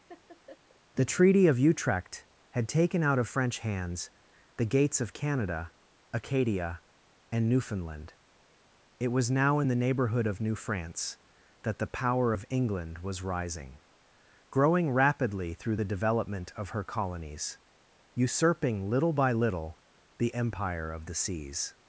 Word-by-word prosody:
The 130 - +3
treaty 185 +7 +7
of 140 -7 +5
Utrecht 140 - +2 0.3
had 115 -2 -2
taken 165 +2 +3
out 140 -2 +4
of 120 -3 +1
French 130 -3 0
hands 90 -6 -5 0.5
the 120 - 0
gates 135 +3 +3
of 110 - -4
Canada, 95 - -3 0.4
Acadia, 100 -11 -1 0.5
and 115 0 +1
Newfoundland. 90 -11 -2 0.8
It 125 0 -1
was 125 0 +1
now 140 +2 +4
in 140 - +2
the 125 - +2
neighborhood 125 -2 +1
of 100 -1 -4
New 110 0 -1
France 95 -7 -5 0.5
that - - -3
the - - -2
power 125 -2 +1
of 105 -1 -3
England 95 -11 -2
was 95 +1 -7
rising, 85 -7 -6 0.7
growing 155 +3 +4
rapidly 125 - +2
through 110 +3 -3
the 105 -1 -2
development 105 -3 -1
of 105 -3 -7
her 105 -1 -4
colonies, 90 -8 -6 0.6
usurping 125 - +2
little 160 +8 +3
by 135 -4 +3
little 90 -9 -1 0.4
the 120 0 0
empire 95 -9 -3
of 80 0 -10
the 90 - -9
seas. 75 -5 -3
115 Hz, 135 wpm, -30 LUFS, 90-130 Hz, 0.8 s, treaty